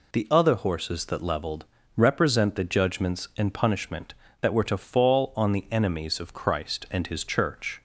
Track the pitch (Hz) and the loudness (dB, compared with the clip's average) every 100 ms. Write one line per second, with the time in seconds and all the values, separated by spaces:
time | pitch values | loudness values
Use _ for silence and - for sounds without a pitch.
0 | _ 123 - 156 165 113 98 85 - 82 | _ -4 2 4 4 2 0 -2 -4 -8
1 | - 85 87 78 82 78 - _ _ - | -4 -4 -2 -4 -4 -8 -12 _ _ 2
2 | 113 139 160 117 104 98 92 101 92 - | 2 4 2 2 0 0 -2 2 2 0
3 | 92 90 - - 101 - 117 98 - 78 | -2 -4 -8 -4 -4 0 0 0 -4 -10
4 | - - - _ 110 110 98 98 - 123 | -10 -20 -20 _ 0 0 0 -4 0 2
5 | 127 131 135 - 104 101 - 113 104 80 | 4 4 0 0 0 0 -2 0 0 -2
6 | 80 - 85 - - 78 - - - 92 | -6 -8 -8 -2 0 0 -4 -10 -6 -4
7 | 82 82 - - 82 - - - | -4 -6 -2 -2 -2 -4 -12 -10